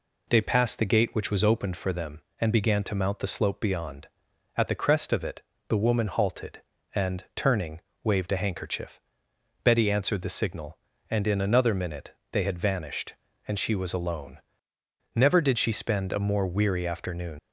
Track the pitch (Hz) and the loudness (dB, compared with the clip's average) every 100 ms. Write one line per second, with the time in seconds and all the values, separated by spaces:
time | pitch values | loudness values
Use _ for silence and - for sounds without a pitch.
0 | _ _ _ 117 - 127 123 - 104 110 | _ _ _ 0 4 0 2 0 2 2
1 | 117 107 - 101 104 113 98 90 95 87 | 2 -2 -2 2 2 2 -2 -4 -4 -4
2 | 78 73 _ _ 113 107 107 104 95 98 | -6 -10 _ _ 0 2 2 0 -2 -2
3 | 98 101 101 - 104 98 104 90 80 69 | -2 0 -2 2 0 0 -2 -2 -4 -10
4 | - _ _ _ _ - 113 104 - 151 | -16 _ _ _ _ -4 -2 0 2 2
5 | - 98 78 - _ _ _ 107 113 120 | 2 -2 -2 -8 _ _ _ 0 2 2
6 | 107 - 101 - - - _ _ _ 104 | 0 0 0 -2 -12 -12 _ _ _ -2
7 | 95 92 - - 135 117 82 80 _ _ | -2 -2 -8 -2 0 0 -2 -8 _ _
8 | 110 98 92 92 98 87 - - 78 - | 0 0 0 -2 -2 -4 -6 -6 -8 -14
9 | _ _ _ _ _ _ - 117 104 104 | _ _ _ _ _ _ 2 4 4 2
10 | - 98 92 - 98 85 76 - _ _ | 0 -2 0 0 -2 -4 -10 -14 _ _
11 | _ 110 104 101 98 120 120 95 87 73 | _ -2 0 0 4 4 2 0 -2 -6
12 | - _ _ 107 92 87 101 95 78 - | -12 _ _ -2 0 0 0 -2 -6 -10
13 | - - _ _ - 104 - 101 90 92 | -10 -16 _ _ -6 -4 -2 0 0 -2
14 | 87 82 69 71 _ _ _ _ _ _ | -2 -6 -8 -16 _ _ _ _ _ _
15 | _ - 135 175 139 123 - 110 - 101 | _ 2 4 4 2 0 0 0 0 -2
16 | 95 104 101 101 95 92 104 90 87 85 | 0 -2 0 0 0 2 2 2 -2 -4
17 | - 87 87 76 _ | -6 -6 -6 -8 _